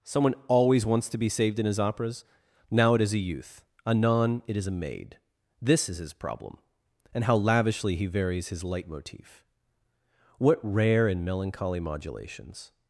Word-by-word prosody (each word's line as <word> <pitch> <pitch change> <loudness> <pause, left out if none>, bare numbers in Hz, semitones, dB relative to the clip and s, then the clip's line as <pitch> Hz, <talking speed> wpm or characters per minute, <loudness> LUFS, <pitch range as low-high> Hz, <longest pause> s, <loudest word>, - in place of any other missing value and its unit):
Someone 140 -2 +2
always 125 -1 +5
wants 115 +1 +1
to - - -5
be 115 -1 0
saved 110 0 0
in 110 - 0
his 105 0 -1
operas, 115 +3 -3 0.5
now 115 +1 +6
it 115 - +3
is 105 0 +1
a 105 - +1
youth; 90 -4 -8 0.2
anon 115 +1 +2
it 110 -2 -4
is 100 - -3
a 95 -2 -5
maid, 80 -5 -10 0.4
this 150 +6 +4
is 90 -2 -8
his 80 -4 -11
problem, - - -10 0.6
And 120 0 -2
how 120 - +5
lavishly 110 -2 +2
he 100 +2 -3
varies 90 -2 -2
his 90 -2 -8
leitmotif! 90 -5 -10 0.9
What 145 +6 +5
rare 110 +2 +3
and 90 -4 -1
melancholy 95 0 -4
modulations! 75 -3 -11
110 Hz, 165 wpm, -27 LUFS, 95-115 Hz, 0.9 s, now